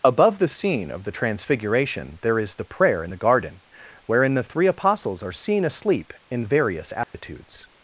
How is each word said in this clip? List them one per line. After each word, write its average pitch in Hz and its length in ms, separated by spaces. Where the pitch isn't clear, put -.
Above 170 360
the 185 80
scene 131 420
of 92 140
the 101 80
Transfiguration 107 1120
there 113 180
is 107 140
the 101 100
Prayer 110 400
in 87 80
the 92 80
Garden, 110 460
wherein 131 300
the 123 80
three 170 240
Apostles 190 560
are 92 100
seen 208 320
asleep 151 480
in 120 160
various 104 480
attitudes. - 800